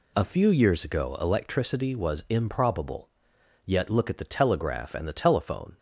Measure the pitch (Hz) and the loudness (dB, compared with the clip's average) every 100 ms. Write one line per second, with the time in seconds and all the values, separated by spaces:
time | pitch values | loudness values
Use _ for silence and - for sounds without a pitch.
0 | _ 101 98 180 208 160 107 85 - 78 | _ -2 0 4 4 6 6 4 -2 -4
1 | 65 67 85 101 - - 123 131 131 123 | -4 -2 0 0 -2 -4 -2 -2 -4 -2
2 | 82 76 - 113 113 - 123 110 73 - | -2 -2 -2 -2 0 0 0 0 -6 -8
3 | - _ _ _ _ _ - 92 90 110 | -10 _ _ _ _ _ 0 0 2 2
4 | - 90 87 - 135 85 78 60 58 - | 2 -4 -6 -4 -2 0 -2 -4 -6 -8
5 | 78 - 175 120 - 52 50 - | -6 0 2 2 0 -8 -10 -16